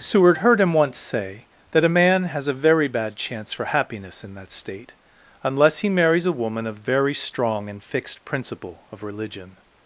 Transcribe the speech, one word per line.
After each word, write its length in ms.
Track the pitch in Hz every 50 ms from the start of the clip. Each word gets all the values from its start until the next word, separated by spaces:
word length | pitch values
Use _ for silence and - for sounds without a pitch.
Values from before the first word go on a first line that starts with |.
Seward 380 | - - - 202 180 175 165 -
heard 200 | 180 240 240 202
him 140 | 196 175 165
once 240 | 156 147 135 135
say, 500 | - - - - 117 98 95 95 113 - _ _ _ _ _
that 140 | - 160 156
'a 40 | 165
man 340 | 170 180 175 180 185 185 185
has 240 | 170 135 147 135
a 60 | 143 131
very 340 | 131 139 160 160 160 151
bad 280 | 135 120 117 110 110 104
chance 380 | - - - 123 110 104 - -
for 120 | - 113
happiness 580 | - - 147 131 - 117 104 95 92 - - -
in 100 | 98 98
that 160 | 98 95 -
state, 460 | - - - - 98 101 123 - - _ _ _ _ _ _ _ _ _ -
unless 360 | 135 135 139 147 156 - -
he 100 | - 202
marries 360 | 190 180 170 160 165 175 170
a 60 | 185
woman 340 | 165 123 113 110 110 113 113
of 120 | 110 107
very 360 | 107 107 123 127 135 139 143 143
strong 560 | - - - - - 123 113 110 104 104 104
and 140 | 101 104 -
fixed 420 | - - 131 - - - - _
principle 600 | - - 135 117 - - - - 92 82 - _ _
of 120 | - 98 104
religion.' 540 | 104 101 104 110 107 - 101 90 92 95 _ _ _ _ _ _